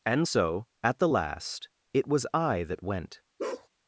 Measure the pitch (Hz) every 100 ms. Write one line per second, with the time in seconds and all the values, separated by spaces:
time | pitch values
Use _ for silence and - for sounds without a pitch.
0 | 113 127 165 117 85 87 113 _ 117 -
1 | 175 117 78 - - - - _ _ 135
2 | 139 147 127 156 160 95 82 90 90 95
3 | 78 - _ _ - - _ _